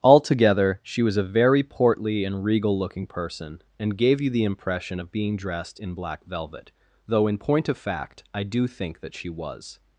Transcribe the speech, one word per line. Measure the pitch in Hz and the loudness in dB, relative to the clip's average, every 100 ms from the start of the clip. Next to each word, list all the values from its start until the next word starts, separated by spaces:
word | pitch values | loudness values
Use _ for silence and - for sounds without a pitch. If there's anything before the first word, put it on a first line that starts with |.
Altogether | - 147 - 131 110 101 98 95 | 8 8 6 4 4 4 2 0
she | - - | -6 -2
was | 117 | 0
a | 101 | 0
very | 95 107 123 143 | 0 2 4 2
portly | 139 - 123 - 107 107 | -2 0 2 2 -2 -2
and | 95 98 | -2 -2
regal | 101 110 104 98 | 0 2 2 2
looking | 92 98 | -2 -6
person, | 92 - 85 - 78 80 _ _ | -10 -8 -8 -8 -12 -14 _ _
and | 107 101 | -4 2
gave | 120 139 | 2 4
you | 143 | 0
the | 120 | 0
impression | 104 98 - 90 - 90 | 0 -2 -4 -6 -6 -8
of | 90 | -6
being | 107 104 | -4 -4
dressed | 104 98 85 82 - | -4 -6 -8 -10 -12
in | 101 | -10
black | 87 87 78 87 | -8 -8 -10 -10
velvet, | 87 78 - - _ _ _ - | -10 -8 -12 -20 _ _ _ -2
though | 110 107 | 0 2
in | 104 | 0
point | - 147 151 | 0 0 0
of | 131 | -4
fact | - 85 67 - _ | -6 -8 -8 -16 _
I | 104 | -8
do | 101 117 123 | -4 -2 -2
think | - 87 82 | -4 -10 -8
that | 78 | -14
she | - 87 | -12 -12
was. | 82 78 57 - - _ | -10 -10 -12 -18 -20 _